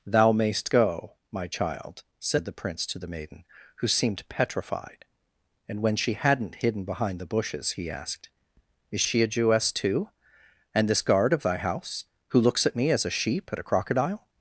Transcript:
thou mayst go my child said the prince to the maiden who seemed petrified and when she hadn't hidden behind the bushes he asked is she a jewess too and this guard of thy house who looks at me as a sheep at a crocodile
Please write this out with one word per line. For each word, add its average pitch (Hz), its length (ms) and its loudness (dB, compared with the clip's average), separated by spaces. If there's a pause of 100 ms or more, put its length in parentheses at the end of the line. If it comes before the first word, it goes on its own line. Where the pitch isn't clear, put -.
thou 110 260 6
mayst 110 400 0
go 101 460 2 (160)
my 92 160 -6
child - 580 -6 (140)
said - 260 -2
the 92 80 -8
prince - 340 -6
to - 120 -10
the 87 80 -8
maiden 82 380 -10 (320)
who 123 120 -2
seemed - 400 0
petrified - 760 -4 (640)
and 104 160 -4
when 107 140 2
she - 160 -2
hadn't 131 440 0
hidden 107 280 0
behind 95 340 -2
the 85 80 -8
bushes - 460 -2
he 85 180 -6
asked - 400 -10 (640)
is 101 100 -4
she 117 220 4
a 113 40 6
jewess 110 440 2
too 117 400 -2 (640)
and 110 120 4
this 104 140 2
guard 110 320 4
of 160 100 -2
thy 90 140 0
house - 480 -6 (240)
who 131 100 4
looks 120 280 4
at - 80 0
me 131 160 0
as 127 140 0
a 87 60 -2
sheep - 400 -2
at - 80 -6
a - 40 -12
crocodile 127 640 -2 (140)